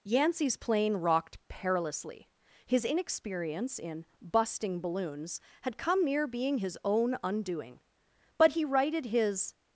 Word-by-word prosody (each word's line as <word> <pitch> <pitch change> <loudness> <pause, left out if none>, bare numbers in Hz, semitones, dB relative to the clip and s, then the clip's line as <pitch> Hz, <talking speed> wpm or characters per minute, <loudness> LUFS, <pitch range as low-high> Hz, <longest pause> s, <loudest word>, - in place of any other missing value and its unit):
Yancey's 285 +4 +2
plane 215 -2 +2
rocked 165 -3 +1
perilously. 175 -5 -3 0.4
His 250 -2 +2
inexperience 215 - -2
in 165 0 -8
"busting 210 -2 0
balloons" 170 -3 -4 0.2
had 255 -3 -5
come 365 +3 +3
near 295 -1 +2
being 265 +1 -1
his 190 -6 -4
own 230 +5 +2
undoing. 180 - -4 0.6
But 320 0 +9
he 320 -1 +1
righted 285 +2 +2
his 210 -4 +1
215 Hz, 125 wpm, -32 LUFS, 175-265 Hz, 0.6 s, But